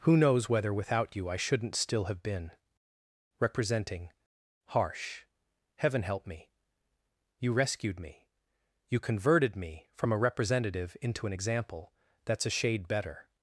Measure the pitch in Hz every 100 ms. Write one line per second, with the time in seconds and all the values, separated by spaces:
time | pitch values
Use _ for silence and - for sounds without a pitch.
0 | - 160 147 127 113 113 104 101 101 117
1 | 113 101 90 92 - 131 110 - - 113
2 | 95 95 104 98 85 - _ _ _ _
3 | _ _ _ _ 117 - 104 113 101 90
4 | 87 _ _ _ _ _ _ 123 90 -
5 | - - _ _ _ _ _ _ 151 131
6 | 92 98 - 80 - _ _ _ _ _
7 | _ _ _ _ 123 120 135 - 110 90
8 | 78 - _ _ _ _ _ _ _ 120
9 | - 107 113 165 131 95 85 80 _ -
10 | 123 107 120 - 104 127 110 90 90 -
11 | 120 113 107 92 98 117 110 82 82 _
12 | _ _ - 110 117 - 120 110 87 104
13 | 90 73 - _